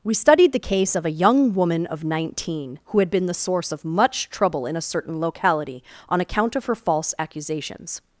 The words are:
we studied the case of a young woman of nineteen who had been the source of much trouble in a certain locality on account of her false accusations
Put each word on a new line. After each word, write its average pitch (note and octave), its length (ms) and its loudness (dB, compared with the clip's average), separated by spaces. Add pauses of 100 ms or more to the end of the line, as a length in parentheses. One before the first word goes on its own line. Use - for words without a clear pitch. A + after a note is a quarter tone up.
we G#3+ 120 0
studied D4+ 360 6
the B3+ 80 -2
case F#3+ 360 0
of E3 100 -2
a E3 60 0
young G#3+ 420 4
woman F3 320 2
of D#3+ 180 -8
nineteen D#3 840 -4
who - 100 0
had F#3+ 140 4
been F#3 160 0
the F3 80 -2
source F3+ 360 -2
of D#3+ 140 -8
much F3+ 440 0
trouble D#3 360 0
in D3 100 -4
a E3 60 -4
certain D#3+ 400 -6
locality D#3 640 -2 (260)
on F3 100 0
account G#3+ 360 0
of C4 100 -2
her A#3+ 80 -2
false D#3+ 460 -2
accusations D#3 800 -8 (180)